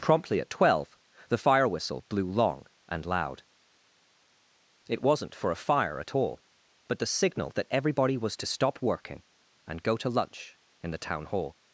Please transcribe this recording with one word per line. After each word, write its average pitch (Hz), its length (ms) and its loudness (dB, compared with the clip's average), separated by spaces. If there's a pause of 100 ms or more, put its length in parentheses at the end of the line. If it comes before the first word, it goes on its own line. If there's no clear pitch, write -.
Promptly 156 380 2
at - 100 -6
twelve 95 480 2 (320)
the 120 80 2
fire 135 300 4
whistle 78 420 -4
blew 98 160 0
long 92 400 0 (240)
and 85 160 -4
loud. 85 380 -2 (1400)
It 117 140 -4
wasn't 131 320 0
for - 160 -2
a 82 60 0
fire 104 420 0
at - 160 -10
all, 113 260 0 (460)
but - 120 -2
the - 80 -2
signal 104 480 -2
that - 160 -2
everybody 135 480 2
was 110 180 -4
to - 100 -8
stop - 360 -2
working 101 400 -4 (440)
and 82 160 -10
go 113 140 0
to 127 140 -4
lunch - 480 -4 (240)
in 85 80 -6
the 80 80 -6
Town 78 260 -6
Hall. 78 320 -4 (180)